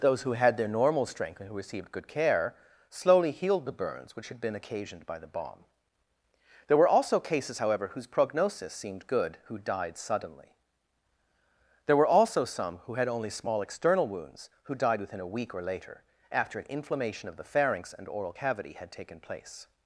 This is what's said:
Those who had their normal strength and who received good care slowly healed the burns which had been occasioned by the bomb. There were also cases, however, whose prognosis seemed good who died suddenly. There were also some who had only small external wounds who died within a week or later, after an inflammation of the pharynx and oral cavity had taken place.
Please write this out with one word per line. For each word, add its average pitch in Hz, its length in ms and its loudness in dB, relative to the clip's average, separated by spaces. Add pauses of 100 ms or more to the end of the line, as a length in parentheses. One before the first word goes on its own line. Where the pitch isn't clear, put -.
Those 131 220 4
who 131 100 0
had 120 240 4
their 113 100 0
normal 127 380 2
strength 85 360 -8
and 98 80 -12
who 107 60 -10
received 98 360 -8
good - 160 -8
care 135 480 2 (340)
slowly 180 420 6
healed 180 340 0
the - 60 -4
burns 65 440 -6
which 113 140 -12
had 123 120 -10
been 110 140 -2
occasioned 101 500 -8
by 82 140 -8
the 80 80 -14
bomb. 69 320 -8 (1080)
There 147 100 8
were 165 100 8
also 214 320 4
cases, 135 400 -2
however, 104 320 0
whose 123 180 -10
prognosis 151 680 0
seemed 95 340 -10
good 90 400 -2
who 113 100 -10
died 95 400 -6
suddenly. 85 580 -6 (1300)
There 147 120 6
were 147 100 6
also 175 380 4
some 90 400 -6
who 117 100 -8
had 123 140 0
only 113 200 -4
small 110 320 -2
external 165 460 2
wounds 85 420 -10 (140)
who 139 120 -6
died 117 260 2
within 98 180 -10
a 92 80 -6
week 110 260 -6
or 92 80 -6
later, 90 420 -8 (280)
after 113 280 -2
an - 100 -12
inflammation 135 580 -6
of 85 80 -12
the 80 80 -12
pharynx 131 540 0
and 98 100 -14
oral 95 260 -6
cavity 101 420 -6
had 87 180 -14
taken 87 280 -14
place. - 480 -14 (180)